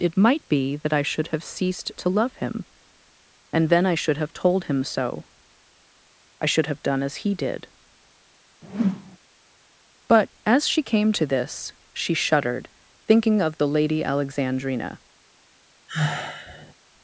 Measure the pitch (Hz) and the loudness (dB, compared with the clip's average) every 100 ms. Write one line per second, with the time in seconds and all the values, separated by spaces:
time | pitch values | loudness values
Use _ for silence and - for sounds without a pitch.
0 | 170 185 214 302 _ 143 135 147 - 151 | 0 4 4 4 _ 0 0 -2 0 0
1 | 143 - 151 156 - - 185 180 - - | 0 -2 -2 -4 -6 -4 -2 -2 -8 -4
2 | 180 190 247 - 123 - - _ _ _ | 0 0 -2 -2 -6 -6 -12 _ _ _
3 | _ _ _ _ _ 156 160 170 185 165 | _ _ _ _ _ 0 4 4 4 0
4 | - 147 151 - 180 185 - 135 131 - | 0 -2 -4 0 2 2 0 -2 -2 -4
5 | 123 - - _ _ _ _ _ _ _ | -4 -6 -12 _ _ _ _ _ _ _
6 | _ _ _ _ 151 - 151 143 - 135 | _ _ _ _ -2 0 0 -4 -2 -2
7 | 139 - 202 196 135 - - _ _ _ | -2 -4 -4 -2 -4 -6 -12 _ _ _
8 | _ _ _ _ _ _ - 202 202 - | _ _ _ _ _ _ -14 -2 -2 -2
9 | - - _ _ _ _ _ _ _ _ | -14 -20 _ _ _ _ _ _ _ _
10 | - 226 - _ 214 254 - - - 208 | 4 4 4 _ 2 2 2 -2 0 2
11 | 214 208 143 131 123 - - - _ - | 2 0 0 0 -2 -10 -14 -16 _ -10
12 | - 165 - 151 127 120 - _ _ _ | -4 -2 2 2 2 -6 -10 _ _ _
13 | - 226 220 214 160 156 143 151 151 156 | 4 4 6 2 2 2 2 2 2 0
14 | 143 143 139 139 131 131 135 123 - - | 0 0 -2 -2 -2 -2 -2 -4 -6 -10
15 | _ _ _ _ _ _ _ _ _ 156 | _ _ _ _ _ _ _ _ _ -2
16 | 151 - - - - - - - _ _ | -2 -2 -10 -12 -16 -20 -20 -20 _ _